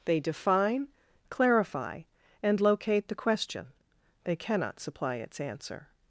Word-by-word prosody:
They 165 -1 +3
define, 195 - +1 0.4
clarify, 210 - +2 0.4
and 210 0 +3
locate 210 0 +3
the 215 - -5
question; 220 -2 -1 0.6
they 175 - -1
cannot 205 +2 -3
supply 130 -4 -5
its 110 - -11
answer. - - -9
205 Hz, 120 wpm, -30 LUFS, 160-215 Hz, 0.6 s, They